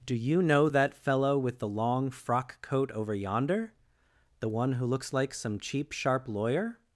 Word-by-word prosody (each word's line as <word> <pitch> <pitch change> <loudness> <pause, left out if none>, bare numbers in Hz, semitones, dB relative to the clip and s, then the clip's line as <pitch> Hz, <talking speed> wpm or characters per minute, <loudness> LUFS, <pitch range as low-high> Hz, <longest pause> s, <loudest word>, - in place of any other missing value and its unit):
"Do 125 0 -2
you 140 +10 +2
know 150 -3 +6
that 140 -1 +3
fellow 140 0 +2
with 125 -2 -2
the 110 - -3
long 120 +6 0
frock 130 0 -3
coat 135 -1 0
over 110 -1 -4
yonder, 135 - -1 0.6
the 110 - -2
one 120 +5 0
who 125 0 -2
looks 135 +3 -2
like 135 0 +1
some 105 -6 -5
cheap 140 +6 -4
sharp 130 0 0
lawyer? 120 - -2
130 Hz, 180 wpm, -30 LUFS, 115-140 Hz, 0.6 s, know